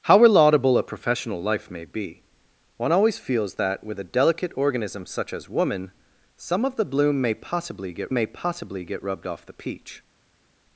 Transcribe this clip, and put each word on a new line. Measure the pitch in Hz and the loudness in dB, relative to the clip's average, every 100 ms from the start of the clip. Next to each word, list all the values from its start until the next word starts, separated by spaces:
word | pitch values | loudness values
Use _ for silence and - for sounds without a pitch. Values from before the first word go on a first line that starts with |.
However | - 202 233 | 6 8 8
laudable | 190 151 151 131 120 | 8 6 6 4 2
a | |
professional | - 104 - 120 117 92 | 0 -6 -4 -4 -4 -4
life | 95 107 - | -2 -4 -4
may | 87 | -12
be, | 82 110 95 82 _ _ _ _ _ _ | -10 -8 -8 -12 _ _ _ _ _ _
one | 123 | 0
always | 175 220 214 | 4 2 0
feels | - 120 101 | -2 -2 -2
that | - 98 95 | -2 -2 -2
with | 107 98 | -6 -8
a | |
delicate | 90 123 147 160 175 | -2 2 2 2 -6
organism | - 143 123 104 101 | -2 -2 0 -4 -8
such | 87 - 104 | -8 -6 -6
as | 87 78 | -8 -6
woman, | 123 170 98 95 _ _ _ _ | -2 -2 -2 -8 _ _ _ _
some | _ - 185 | _ -4 -2
of | 262 | -2
the | 240 | -2
bloom | 165 135 147 143 | -2 2 2 2
may | 123 | 0
possibly | 107 - 175 - 98 95 | -2 -4 -6 -6 -10 -8
get | 87 95 | -8 -2
may | 131 110 | -2 -2
possibly | - 175 - 95 95 | -2 -6 -6 -8 -8
get | 90 98 | -6 -6
rubbed | 98 92 90 | -6 -6 -8
off | 85 - | -10 -14
the | |
peach." | - 131 98 - - _ _ _ _ _ _ _ | -10 -10 -10 -14 -20 _ _ _ _ _ _ _